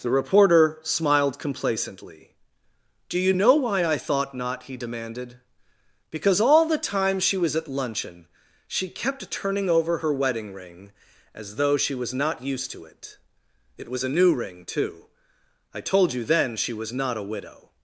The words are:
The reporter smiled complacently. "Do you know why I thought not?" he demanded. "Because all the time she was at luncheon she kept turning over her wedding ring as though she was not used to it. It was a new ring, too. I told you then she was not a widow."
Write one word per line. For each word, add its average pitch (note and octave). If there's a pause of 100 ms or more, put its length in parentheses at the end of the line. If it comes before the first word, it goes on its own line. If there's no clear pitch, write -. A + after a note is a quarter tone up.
The B2
reporter D#3+
smiled C#3+
complacently. G#2+ (760)
"Do F3
you F#3
know G3+
why G#3
I D#3
thought C#3
not?" B2+
he C3
demanded. A#2+ (720)
"Because F3
all D4
the D#4
time F#3+
she F#3+
was E3
at D#3+
luncheon A2 (400)
she -
kept C4
turning G3
over E3
her D#3
wedding A#2+
ring F#2 (420)
as G2+
though C#3+
she -
was B2
not C#3
used C3+
to F2+
it. - (600)
It -
was B2
a C3
new F3
ring, F#2
too. E2+ (680)
I G#2+
told F3+
you A#2+
then C3
she -
was A2
not B2+
a G#2
widow." G2 (120)